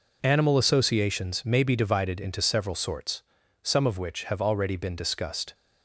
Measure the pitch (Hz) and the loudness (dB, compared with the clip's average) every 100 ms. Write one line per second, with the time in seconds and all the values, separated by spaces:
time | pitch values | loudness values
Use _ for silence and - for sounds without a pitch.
0 | _ _ 131 147 151 139 - 143 123 113 | _ _ 2 4 4 4 4 4 4 2
1 | 101 - 92 90 113 123 131 117 104 101 | 0 -2 -6 -6 0 2 2 2 2 2
2 | 95 92 98 90 - 110 98 87 - 73 | 0 -4 -6 -4 0 0 -2 -6 -6 -6
3 | - - _ _ _ _ - 143 135 92 | -6 -10 _ _ _ _ -2 2 2 -2
4 | 90 - - 98 104 104 98 92 95 87 | -6 -8 -6 -2 0 0 -2 -2 -4 -4
5 | 85 - 80 - - _ _ _ | -6 -4 -6 -8 -10 _ _ _